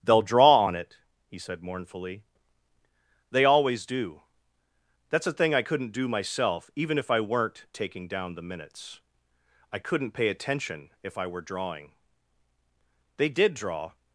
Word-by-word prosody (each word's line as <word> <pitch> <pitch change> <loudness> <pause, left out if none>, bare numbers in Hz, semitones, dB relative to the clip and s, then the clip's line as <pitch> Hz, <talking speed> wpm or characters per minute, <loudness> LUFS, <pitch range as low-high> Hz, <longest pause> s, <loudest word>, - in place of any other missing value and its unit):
They'll 110 -1 +6
draw 135 +4 +9
on 95 -3 0
it," 85 0 -10 0.3
he - - -15
said - - -10
mournfully." 90 +2 -11 1.1
They 130 +1 +4
always 135 -4 +5
do. 125 - -6 0.9
That's - - 0
a - - -1
thing 160 -3 +2
I - - +4
couldn't 130 -8 -3
do 130 +3 -3
myself, 100 -5 -2
even 155 -1 -1
if 130 - -9
I 115 - +4
weren't 110 +1 -2
taking 90 -1 -8
down 90 -2 -7
the 85 - -13
Minutes. 85 -8 -13 0.7
I - - -6
couldn't - - -3
pay - - 0
attention 135 - -5
if - - -11
I 95 - -4
were 90 0 -8
drawing." 85 -4 -9 1.2
They 150 - +1
did 195 +6 +3
draw 105 -6 -7
105 Hz, 155 wpm, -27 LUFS, 90-135 Hz, 1.2 s, draw